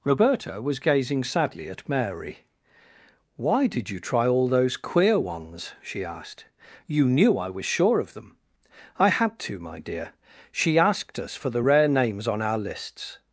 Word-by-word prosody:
Roberta 140 - +2
was 140 +1 -3
gazing 140 -2 +1
sadly 125 - -2
at - - -13
Mary. - - -4 1.0
"Why 265 +1 +2
did 120 - -5
you 95 - -6
try 120 +6 0
all 125 +1 +3
those 130 0 +2
queer 200 +5 +3
ones?" 85 -1 -8
she - - -7
asked. - - -12 0.4
"You 150 -2 +2
knew 185 - +5
I 95 - -5
was 95 0 -8
sure - - +3
of - - -6
them." - - -17 0.6
"I 195 +2 +6
had 225 +2 +1
to, 100 - -7
my 80 -2 -12
dear. - - -8 0.4
She 165 -1 +2
asked 195 +4 +2
us - - -8
for 135 - -4
the 120 -1 -2
rare 145 +4 +6
names 120 -6 0
on 110 -1 -1
our 110 0 -1
lists. 105 -2 -9
130 Hz, 170 wpm, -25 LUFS, 110-160 Hz, 1.0 s, I